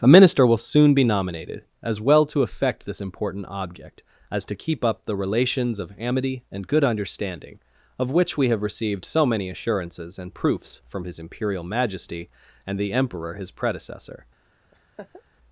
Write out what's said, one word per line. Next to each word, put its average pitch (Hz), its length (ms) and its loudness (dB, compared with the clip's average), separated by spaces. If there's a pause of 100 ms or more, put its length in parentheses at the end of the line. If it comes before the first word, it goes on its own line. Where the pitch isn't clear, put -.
A 120 40 8
minister 160 400 10
will 117 100 6
soon 147 380 4
be 135 80 4
nominated, 92 580 -2 (220)
as 107 180 -4
well 147 240 6
to 147 160 -2
effect - 440 -2
this - 160 -8
important 98 460 -6
object 87 540 -10 (300)
as 104 140 -4
to 104 100 -6
keep - 280 -4
up 113 220 -2
the 107 100 -2
relations 113 640 -2
of 95 200 -10
amity 127 520 -4
and 98 160 -8
good 147 160 2
understanding 101 760 -4 (400)
of 127 100 -2
which 175 260 0
we 135 140 2
have 107 140 2
received 104 420 -4
so 156 220 2
many 104 200 0
assurances 87 680 -4
and 92 160 -10
proofs - 540 -2
from 92 180 -8
His 87 140 -10
Imperial 92 440 -6
Majesty 92 680 -6 (340)
and 98 140 -4
the 101 140 -2
Emperor 92 420 -2
his 95 160 -10
predecessor. - 760 -8 (1300)